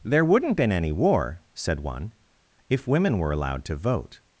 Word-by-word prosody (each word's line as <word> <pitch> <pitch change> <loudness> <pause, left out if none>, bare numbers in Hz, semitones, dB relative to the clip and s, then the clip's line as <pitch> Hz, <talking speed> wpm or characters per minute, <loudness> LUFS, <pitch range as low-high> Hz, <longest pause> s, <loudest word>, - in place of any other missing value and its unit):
"There 155 +2 +4
wouldn't 230 - +4
been 120 -8 +3
any 85 -5 0
war," 75 +1 +1
said 70 - -3
one, 70 - -8 0.6
"if 130 0 -1
women 140 - +2
were 80 -3 -1
allowed 70 -2 -4
to 80 - -5
vote." 70 - -4
85 Hz, 175 wpm, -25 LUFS, -, 0.6 s, There